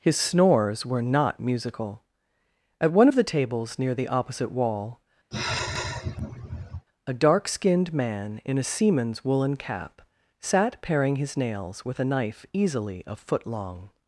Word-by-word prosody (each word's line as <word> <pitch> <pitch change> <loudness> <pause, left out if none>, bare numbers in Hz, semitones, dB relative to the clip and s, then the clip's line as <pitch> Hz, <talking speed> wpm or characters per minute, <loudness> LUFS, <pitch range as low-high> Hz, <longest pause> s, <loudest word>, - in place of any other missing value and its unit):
His 160 -3 +3
snores 170 - +4
were 125 -1 -2
not 140 +4 +2
musical. 115 -3 -4 0.8
At 160 -1 +4
one 220 +8 +9
of 285 +1 +7
the 240 -3 +3
tables 120 -6 -2
near 130 -1 0
the 130 0 -3
opposite 130 -1 -3
wall, 115 -2 -3 2.1
a 130 - -2
dark 155 +10 +4
skinned 180 -3 +2
man 110 -5 -4
in 135 0 -1
a 135 - 0
seaman's 125 - +1
woolen 135 +1 +1
cap - - -9 0.4
sat 210 +7 +1
paring 140 -4 +1
his 140 0 -5
nails 105 -6 -5
with 125 +1 -6
a 130 0 0
knife 125 -5 -3
easily 125 - -2
a 105 - -9
foot - - -4
long. 100 -4 -9
130 Hz, 145 wpm, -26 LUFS, 115-150 Hz, 2.1 s, one